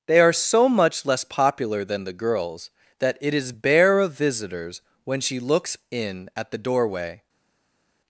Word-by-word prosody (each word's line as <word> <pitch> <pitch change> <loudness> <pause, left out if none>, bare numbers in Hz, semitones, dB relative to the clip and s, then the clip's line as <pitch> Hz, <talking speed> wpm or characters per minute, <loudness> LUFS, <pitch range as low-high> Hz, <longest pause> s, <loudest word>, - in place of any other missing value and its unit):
They 165 +2 +6
are 170 0 +7
so 170 +9 +5
much 180 - +2
less 130 -2 +1
popular 110 -7 -1
than 100 -2 -6
the 95 - -9
girls 90 -4 -5 0.3
that 130 -1 -1
it 145 +1 -2
is 135 -4 -2
bare 155 - +4
of 195 -5 0
visitors 105 - -4 0.2
when 135 +1 -4
she 130 0 -2
looks 150 +8 -1
in 100 -6 -7
at 110 - -9
the - - -6
doorway. 105 -8 -3
130 Hz, 165 wpm, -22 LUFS, 105-155 Hz, 0.3 s, are